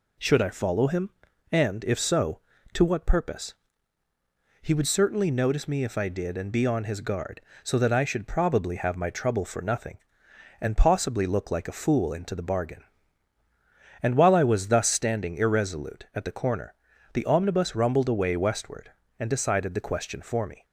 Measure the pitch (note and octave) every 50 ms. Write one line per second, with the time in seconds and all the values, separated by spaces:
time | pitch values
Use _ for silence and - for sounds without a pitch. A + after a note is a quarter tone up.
0 | _ _ _ _ - - C#3+ A#2+ G#2 F#2 - - A2 F#2+ F2 G2+ B2+ C#3 E3+ F3
1 | F#3 G#3 _ _ _ _ _ _ _ _ - E3 D3 G#2+ F#2 A2 G#2+ F#2 A#2+ -
2 | - - E3+ D#3+ G#2 D#2 D2+ - _ _ _ _ _ - _ - F3 E3+ F3+ D#3+
3 | _ - - E3+ - - - - - - - _ _ _ _ _ _ _ _ _
4 | _ _ _ _ _ _ _ _ _ _ _ _ - - D#3 D3+ D3 - - -
5 | G3 - A3 G#3 G3+ F3 C3 B2 B2+ B2+ C#3+ D3 - - C#3+ C#3 C3 A#2 - A2
6 | G#2 F#2+ F2+ F#2+ F2 F2+ F2+ F#2 F#2+ G2+ G#2 A#2+ B2 B2 A#2 A2+ G#2+ G#2 G#2+ G2
7 | - - G2+ F2+ D#2 - - - _ _ - - _ - - A#2+ B2 A#2 A#2 B2
8 | C#3 - - A#2 G#2 - - D#3+ F3 F3+ D3+ G#2+ F2+ F2+ F2+ - - F2+ F2+ F2+
9 | F2 F2 - - - B2+ A#2+ G#2+ F2 - - F2 E2+ G2 A#2 - - - - -
10 | _ _ _ _ _ _ - - - - - _ - A2 A2 - - D#3+ F#3 F#3
11 | - C#3+ A#2+ G#2 F#2+ F#2 F#2 G2+ - - F2+ E2+ - - - - - - D#3 C3
12 | F2+ D2+ D#2 E2 F2 - F#2+ F2 E2+ F2 F#2+ F#2 F2 D2+ C#2+ - - _ _ _
13 | _ _ _ _ _ _ _ _ _ _ _ _ _ _ _ _ _ - - -
14 | - A#2+ B2 C3+ E3 F#3 F#3+ F3 D3+ A#2+ A2+ G2 F#2+ G#2 A#2 A#2 G#2+ - - -
15 | - A2+ A2+ G#2+ F#2 E2+ E2+ D#2 A2 A2+ G#2+ A2 G#2 F2+ F2+ D2+ C#2+ - - -
16 | - _ _ A2 - - - - - B2+ A#2 F2 A#1 - _ _ _ _ _ _
17 | _ _ _ B2 - - C#3 E3+ G3 G3+ E3+ F3+ F3+ - - A2 A#2 A#2+ B2+ C3+
18 | C3 B2+ A#2 G2+ F#2 F2+ F2 F2 F2+ G#2 G#2 - - - - - - - _ _
19 | _ _ _ _ A#2 A2+ C3 B2 - - G2+ G2 F#2+ F#2+ F2+ G2+ - - F#2 -
20 | - - - - - - B2 A#2 G#2+ D#2+ - - _ _